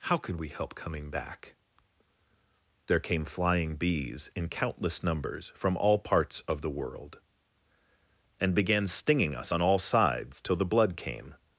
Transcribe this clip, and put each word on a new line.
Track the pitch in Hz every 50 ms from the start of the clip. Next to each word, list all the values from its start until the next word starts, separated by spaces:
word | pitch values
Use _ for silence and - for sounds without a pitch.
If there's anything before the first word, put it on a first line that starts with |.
| -
'How | - 175
could | 160 - - 87 -
we | 80 76
help | - - 80 - -
coming | - - 80 78 76 73 76
back? | 76 73 58 - - _ - - _ _ _ _ _ _ _ _ _ _ _ _ _ _ _ _ _ _ _ _ _ _ _ _ _ _ _
There | - 87 82
came | - - 90 80 78
flying | - - - 90 87 90 87 80 80 78
bees | 73 85 90 87 73 67 57 58 73 - - _
in | - 85 82
countless | - - 131 123 - - - 87 - - -
numbers | 85 80 76 71 - - - - - -
from | - - 95 92
all | - - 104 104 104
parts | - - 101 85 76 - - -
of | - - 80 73
the | 76 78
world, | 69 71 67 64 - - - 76 - - _ _ _ _ _ _ _ _ _ _ _ _ _ _ _ _ _ _ _ _ _ _ _ _
and | 95 95 90
began | 104 98 92 107 104 101
stinging | 92 - - - - 151 143 92 76 69
us | 60 - -
on | 87 85
all | 87 92 98
sides | 92 - - - 113 98 73 60 60 55 64 - -
till | - - 92
the | 85 95
blood | 87 107 117 110 98 87
came! | - - - 58 55 58 69 - _ _ _ _